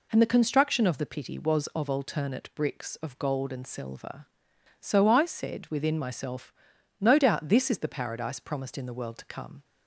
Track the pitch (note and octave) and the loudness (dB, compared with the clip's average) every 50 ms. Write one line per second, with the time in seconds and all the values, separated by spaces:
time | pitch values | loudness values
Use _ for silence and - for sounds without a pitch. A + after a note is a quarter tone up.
0 | _ _ - A3 A#3 A#3 - B3 A#3 - - C4+ C#4+ C#4+ - - A3+ F#3 D3+ - | _ _ 4 4 6 6 6 4 4 6 4 4 4 4 2 2 2 2 2 0
1 | D3 - - D#3 C3+ - C3+ C3+ C#3 D#3 D#3 D3+ C#3+ - _ D#3+ D3 C#3+ C3+ C#3 | -4 -4 -4 -8 -8 -6 -10 -4 0 2 2 2 0 -2 _ -4 -2 0 -2 -2
2 | C#3 - - D3+ C#3+ C#3 C3 C3 - - _ - D3+ C#3 - _ - - - - | -2 -4 -4 -4 -4 -2 -4 -6 -10 -12 _ -2 -2 -2 -2 _ -14 -14 -10 -8
3 | - C#3+ - _ - C#3 C3+ C3+ C3+ C3 C3 B2+ B2+ - - - C3+ C3 C3 C3 | -10 -10 -8 _ -2 -2 0 -2 -2 -4 -6 -8 -10 -10 -10 -10 -10 -10 -10 -10
4 | - - - C#3+ D3 _ _ _ _ _ _ _ _ _ _ _ - - - G3+ | -12 -14 -14 -14 -16 _ _ _ _ _ _ _ _ _ _ _ -6 2 4 4
5 | G3+ G#3+ A3+ C4+ E4 E4+ - - - C3 - - - - D#3 D3 C#3+ D#3 D#3 D#3+ | 6 6 6 4 4 0 -4 -8 -8 -8 -8 -10 -8 -4 -4 -2 0 0 0 -2
6 | C#3 B2+ B2 - - C3 B2+ B2+ - - _ _ _ _ _ _ _ _ _ _ | -4 -4 -6 -6 -6 -6 -6 -8 -10 -16 _ _ _ _ _ _ _ _ _ _
7 | G3 G#3+ C4+ D4+ D4 A3+ E3 - D#3 C#3+ F#3 C4 - - - - - C3+ - - | 4 6 6 6 6 4 4 2 2 4 4 4 4 2 -4 -4 -4 -6 -4 -4
8 | B2 A#2 A2+ A2+ A#2 A#2+ C#3 - _ - D3+ C3+ C3+ B2+ - C#3 B2+ B2 A#2+ B2 | -4 -4 -4 -4 -4 -6 -6 -8 _ -6 -6 -6 -6 -8 -8 -8 -8 -8 -6 -6
9 | A#2+ A#2 A#2 - - _ - - B2 - C#3 C#3 _ _ _ _ _ | -6 -6 -8 -12 -16 _ -12 -10 -10 -12 -14 -18 _ _ _ _ _